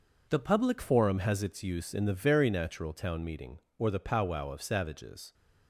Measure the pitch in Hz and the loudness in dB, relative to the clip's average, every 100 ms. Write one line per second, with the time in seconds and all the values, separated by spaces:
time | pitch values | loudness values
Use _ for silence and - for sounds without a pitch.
0 | _ _ _ 147 127 214 247 240 - 123 | _ _ _ -2 2 2 2 -2 4 6
1 | 104 95 104 98 101 - 98 85 - 98 | 6 4 0 0 -2 -4 -4 -4 -4 -2
2 | 104 92 147 151 131 95 82 - 80 76 | 0 2 4 4 4 2 -2 -4 -8 -4
3 | 90 82 82 76 62 73 _ _ 113 95 | -4 -4 -6 -8 -10 -16 _ _ -2 -2
4 | - 117 95 80 71 71 - 101 82 71 | -2 0 0 -2 -4 -8 -2 -2 -2 -8
5 | 58 50 - _ _ _ | -14 -16 -18 _ _ _